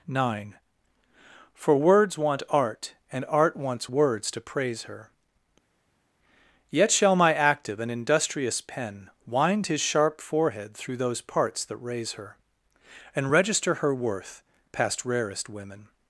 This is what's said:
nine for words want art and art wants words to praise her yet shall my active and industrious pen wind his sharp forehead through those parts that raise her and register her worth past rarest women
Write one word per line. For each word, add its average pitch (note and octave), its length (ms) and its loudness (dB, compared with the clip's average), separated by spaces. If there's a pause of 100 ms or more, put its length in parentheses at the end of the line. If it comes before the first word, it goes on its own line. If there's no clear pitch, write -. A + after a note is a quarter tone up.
nine A2+ 480 -2 (960)
for D3+ 240 4
words F#3+ 400 6
want D3+ 320 -2
art B2+ 460 0 (160)
and C3 180 -6
art D#3 260 2
wants C3 340 -6
words B2+ 440 0
to A2+ 100 -10
praise B2 420 -6
her G#2+ 280 -16 (1600)
yet F#3 200 4
shall G3 240 4
my E3+ 180 6
active C#3+ 460 2
and A#2 120 -4
industrious B2+ 720 0
pen G2+ 500 -10 (160)
wind E3+ 400 0
his D3+ 140 -2
sharp D#3 380 0
forehead A2 540 -2
through B2+ 240 -8
those B2 240 -2
parts - 440 -2
that G#2+ 120 -12
raise A#2+ 360 -8
her G#2 240 -14 (760)
and C3+ 160 0
register F3+ 460 2
her C#3+ 180 0
worth A2+ 500 -6 (280)
past - 320 -2
rarest A#2+ 460 -4
women G2+ 400 -16 (200)